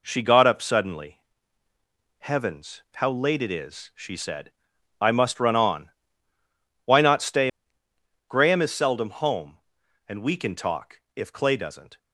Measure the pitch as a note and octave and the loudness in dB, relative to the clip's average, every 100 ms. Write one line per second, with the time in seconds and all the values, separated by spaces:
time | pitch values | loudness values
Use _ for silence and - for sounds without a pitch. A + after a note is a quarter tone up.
0 | - C3+ A2+ B2 B2+ A2+ - A2+ F#2+ D#2+ | -6 -4 6 8 8 4 0 0 0 -10
1 | D2+ _ _ _ _ _ _ _ _ _ | -14 _ _ _ _ _ _ _ _ _
2 | _ _ - C#3+ A2 D2+ D#2 - _ - | _ _ -6 -4 -4 -8 -18 -20 _ -4
3 | C3 B2 C#3 D3+ A2+ E2+ C#2 - - - | -4 -2 -2 -2 -4 -6 -8 -16 -20 -18
4 | - F2+ - D2+ - _ _ _ _ _ | -14 -10 -8 -10 -14 _ _ _ _ _
5 | G#2+ A#2 B2 - A#2+ A2+ G#2+ D#2 C#2 _ | 0 2 0 0 0 2 0 -2 -12 _
6 | _ _ _ _ _ _ _ _ - C3+ | _ _ _ _ _ _ _ _ 4 6
7 | D3+ D3 - D3 C3 _ _ _ _ _ | 6 2 0 0 -2 _ _ _ _ _
8 | _ _ _ B2+ D3+ F3+ D3+ - C#3 A#2+ | _ _ _ 2 2 2 0 0 -2 -2
9 | A2 - D3+ G#2 D2 D#2 _ _ _ _ | -6 -4 -4 -4 -8 _ _ _ _ _
10 | - G2+ A#2 F3 A2 F2+ F#2+ D#2+ - - | -14 -6 -6 -4 -6 -4 -6 -6 -10 -20
11 | _ - G2+ - C#3 C3 D#2+ C#2+ C#2 - | _ -12 -12 -4 -2 -2 -6 -12 -20 -20
12 | _ | _